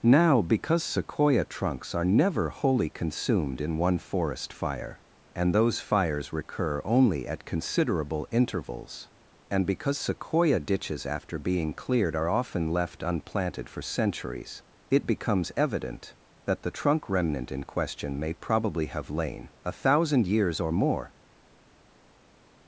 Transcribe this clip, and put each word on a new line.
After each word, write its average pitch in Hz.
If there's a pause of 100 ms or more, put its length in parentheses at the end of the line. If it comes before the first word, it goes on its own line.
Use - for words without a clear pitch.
Now, 139
because 113
sequoia 131
trunks -
are 85
never 113
wholly 117
consumed 78
in 80
one 87
forest 80
fire, 64 (320)
and 87
those 110
fires 80
recur 78
only 98
at 76
considerable 80
intervals, 76 (400)
and 98
because 139
sequoia 156
ditches 76
after 76
being 80
cleared 104
are 80
often 90
left 87
unplanted 87
for 82
centuries, 67 (260)
it -
becomes 101
evident 90 (320)
that 95
the 90
trunk 151
remnant 80
in 69
question 73
may 78
probably 98
have 73
lain 65 (160)
a 90
thousand 143
years 92
or 80
more. 98 (1500)